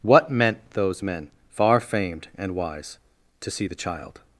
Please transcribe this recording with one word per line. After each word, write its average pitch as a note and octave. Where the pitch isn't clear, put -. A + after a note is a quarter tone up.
What D3
meant A#2
those F#2+
men, F2+
Far A2+
famed F2+
and F#2+
wise, D#2
to -
see -
the F2+
Child? -